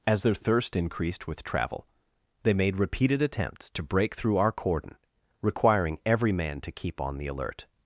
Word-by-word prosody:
As 110 -3 +5
their 110 -3 +4
thirst 115 +3 +1
increased 85 -1 -3
with - - -7
travel, - - -3 0.6
they 110 - +5
made 95 0 +2
repeated 130 +8 +2
attempts 150 - -2
to - - -4
break 95 +8 +1
through 110 -4 +1
our 110 +4 +5
cordon, 90 -8 -3 0.5
requiring 90 -9 +3
every 115 0 +4
man 80 -6 -2
to - - -8
keep - - -8
on 70 +1 -4
the 70 0 -6
alert. 70 -1 -7
95 Hz, 175 wpm, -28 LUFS, 85-110 Hz, 0.6 s, As